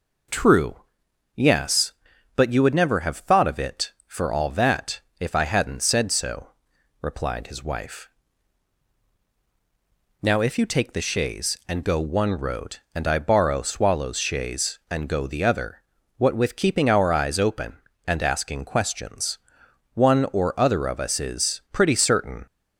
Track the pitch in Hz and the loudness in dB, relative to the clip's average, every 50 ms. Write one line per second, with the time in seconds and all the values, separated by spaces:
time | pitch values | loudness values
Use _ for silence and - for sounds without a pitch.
0 | _ _ _ _ _ _ - - - 233 143 90 71 58 - - _ _ _ _ | _ _ _ _ _ _ -8 4 6 8 8 8 6 0 -6 -14 _ _ _ _
1 | _ _ _ _ _ _ _ - 123 147 120 69 69 - - - - - _ _ | _ _ _ _ _ _ _ 2 4 4 4 4 0 0 0 0 0 -2 _ _
2 | _ _ _ _ _ _ _ - 131 117 123 131 135 135 139 170 180 151 113 90 | _ _ _ _ _ _ _ 2 2 4 4 4 4 4 4 2 2 2 0 -2
3 | 80 85 67 - _ - 185 196 165 80 - - 67 65 - - - - _ _ | -2 -4 -6 -6 _ 4 4 4 4 2 0 -4 -6 -6 -6 -8 -8 -8 _ _
4 | _ _ - - 90 69 58 76 76 71 69 90 117 135 104 - - - - - | _ _ -6 -4 -4 -2 0 -2 -2 -2 0 0 2 2 0 -2 -4 -10 -12 -12
5 | _ _ _ _ 90 82 - 78 78 76 98 101 - - 67 62 - - - 117 | _ _ _ _ -8 -2 0 -2 0 2 2 0 0 0 -4 -4 -2 0 2 0
6 | 113 95 - - - 64 58 - - - _ _ _ _ _ _ _ _ _ _ | 0 0 -2 -4 -4 -6 -8 -10 -14 -18 _ _ _ _ _ _ _ _ _ _
7 | - 76 - - - 67 62 58 - - 71 - 69 76 67 55 52 - - - | -8 -8 -6 -4 -4 -4 -4 -6 -8 -12 -14 -10 -6 -6 -6 -6 -8 -12 -16 -18
8 | - _ _ _ _ _ _ _ _ _ _ _ _ _ _ _ _ _ _ _ | -20 _ _ _ _ _ _ _ _ _ _ _ _ _ _ _ _ _ _ _
9 | _ _ _ _ _ _ _ _ _ _ _ _ _ _ _ _ _ _ _ _ | _ _ _ _ _ _ _ _ _ _ _ _ _ _ _ _ _ _ _ _
10 | _ _ _ _ - 107 104 107 110 123 - - 233 - - 139 117 - - 85 | _ _ _ _ 0 0 2 2 2 0 0 0 -2 0 0 -2 -2 0 -4 -6
11 | - - - 101 78 64 52 52 - - - - _ - 87 87 82 101 87 78 | -4 -2 -2 -2 -2 -2 -4 -6 -6 -6 -6 -6 _ -6 -6 -2 0 0 0 0
12 | 80 76 80 101 104 104 98 73 67 65 62 53 - - - - _ _ _ 82 | 0 0 0 0 0 0 -2 -2 -4 -6 -6 -6 -8 -12 -16 -18 _ _ _ -4
13 | 80 78 78 80 76 - 110 104 90 76 69 69 64 - - - 104 98 92 76 | 0 0 0 0 2 4 4 4 4 2 0 -2 -4 -6 -2 2 2 2 2 2
14 | 69 64 62 - - - - 69 62 62 62 64 - - - _ _ _ 87 78 | -2 -6 -6 -4 -4 -4 -4 -4 -4 -6 -4 -4 -4 -4 -6 _ _ _ -6 -6
15 | 76 71 82 73 69 67 73 73 90 117 117 - 62 50 - _ _ _ _ _ | -4 -2 -2 -4 -2 -4 -4 0 0 0 0 0 -6 -10 -12 _ _ _ _ _
16 | _ _ _ - 120 127 - 113 120 - - - - 190 185 180 151 123 107 104 | _ _ _ 0 0 2 2 2 0 -2 0 0 0 0 2 2 2 4 4 4
17 | 95 87 82 76 71 71 73 90 98 110 - - 64 57 - _ _ _ _ _ | 4 4 2 2 0 0 0 0 0 0 0 -4 -10 -10 -12 _ _ _ _ _
18 | _ - 87 78 80 71 67 - - - 73 69 65 - - 117 101 - - - | _ -4 -2 0 0 -2 -2 -2 -6 -8 -8 -10 -10 -4 -2 -2 -2 -2 -6 -8
19 | 60 50 - - - - - _ _ _ _ _ - _ _ _ _ _ _ 113 | -12 -14 -8 -8 -6 -6 -6 _ _ _ _ _ -20 _ _ _ _ _ _ 2
20 | 127 131 135 135 135 - - 98 90 87 - - 123 139 110 80 67 65 62 - | 4 4 4 4 0 0 0 0 0 0 2 2 2 2 2 0 -2 -4 -4 -4
21 | 65 64 - - 73 64 60 62 - - - - _ _ - - 202 165 123 - | -4 -4 -4 -4 -4 -6 -4 -4 -4 -4 -4 -8 _ _ 0 2 2 2 2 0
22 | - - 120 - - - 65 55 - _ _ _ _ _ _ | 2 2 2 0 0 -6 -12 -14 -14 _ _ _ _ _ _